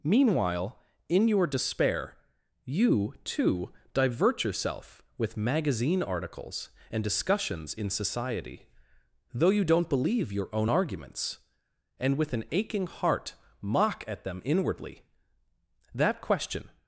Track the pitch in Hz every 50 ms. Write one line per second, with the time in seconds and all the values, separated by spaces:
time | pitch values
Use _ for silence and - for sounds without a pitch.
0 | - 147 196 254 277 233 175 123 98 90 87 87 90 120 - - _ _ _ _
1 | _ _ 165 190 220 233 214 196 180 151 139 127 - - - - 156 120 87 80
2 | 67 - - - _ _ _ _ _ _ _ _ _ 123 139 180 233 240 156 104
3 | 98 110 - - - - - - 269 175 98 90 90 - - - _ - _ 139
4 | 131 131 120 120 175 240 233 - - 107 90 - - 92 69 50 - - - -
5 | - _ _ - 117 104 - 110 107 117 139 160 151 151 127 107 120 143 180 190
6 | - - 92 85 87 - - - - - - - - - - - - - - 113
7 | 101 104 - - - - 196 - - - 92 80 78 - - - 107 98 - -
8 | 101 - - 120 120 127 120 92 - 64 64 - - _ _ - - _ - -
9 | _ _ _ _ _ _ - 120 151 185 208 208 196 151 165 170 175 170 147 127
10 | 131 185 233 240 160 98 95 98 95 - - 110 110 110 123 175 196 143 104 87
11 | 73 - - - - - - - _ _ _ _ _ _ _ _ _ _ _ _
12 | 123 135 139 143 156 151 131 113 - - - 185 226 226 - 196 185 175 - -
13 | - 170 135 - - - - _ _ _ _ _ - 101 113 151 208 214 - -
14 | - 113 104 - - 95 90 92 - 123 156 190 170 117 87 - - 71 - -
15 | _ _ _ _ _ _ _ _ _ _ _ _ _ _ _ _ _ _ - 120
16 | 143 196 233 - - - 202 160 - - - 82 - - _ _ _